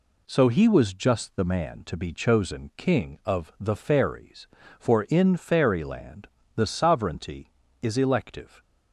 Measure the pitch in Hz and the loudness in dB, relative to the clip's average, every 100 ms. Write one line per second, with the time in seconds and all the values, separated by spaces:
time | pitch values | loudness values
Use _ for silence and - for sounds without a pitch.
0 | _ _ - - 131 127 233 190 104 92 | _ _ -6 2 4 6 4 6 2 0
1 | 131 120 - - 90 92 71 67 - 82 | 0 0 -4 -4 -2 -2 -4 -10 -12 -8
2 | 90 76 - 113 92 69 69 - - 160 | -8 -4 0 2 0 -8 -14 -6 0 0
3 | 71 71 - 95 82 _ 104 104 - 143 | -2 -10 -4 -4 -6 _ -6 -6 0 0
4 | 92 58 - - - _ - - - 113 | 0 -4 -18 -20 -20 _ -20 -8 2 2
5 | 101 160 190 175 - 170 135 90 71 62 | 4 2 4 2 0 0 2 0 -6 -10
6 | 60 98 - _ _ - 110 - 165 151 | -14 -20 -20 _ _ -4 -4 0 0 0
7 | 98 73 - 76 - _ _ _ 113 117 | -2 -6 -12 -16 -18 _ _ _ -4 -2
8 | 131 123 - - - - _ _ _ | 0 -2 -4 -16 -18 -20 _ _ _